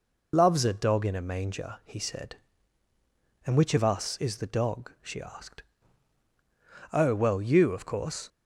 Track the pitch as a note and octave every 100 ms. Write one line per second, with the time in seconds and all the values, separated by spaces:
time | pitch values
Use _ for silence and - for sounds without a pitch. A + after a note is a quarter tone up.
0 | _ _ _ D#3+ F3+ E3 B2 G2 A2 G#2+
1 | G#2 F#2+ F2+ F#2 F#2+ - F#2 A2 - G#2+
2 | - - - - _ _ _ _ _ _
3 | _ _ _ _ - B2+ D#3 C#3+ A2 F#2+
4 | - - C#3 G2+ G#2 A2+ A#2 A2+ A#2+ _
5 | - - - - - - _ _ _ _
6 | _ _ _ _ _ _ _ - - D3
7 | D#3 G#2 A2+ G2 G#2+ E3 D3 F2+ - -
8 | D#3+ - - _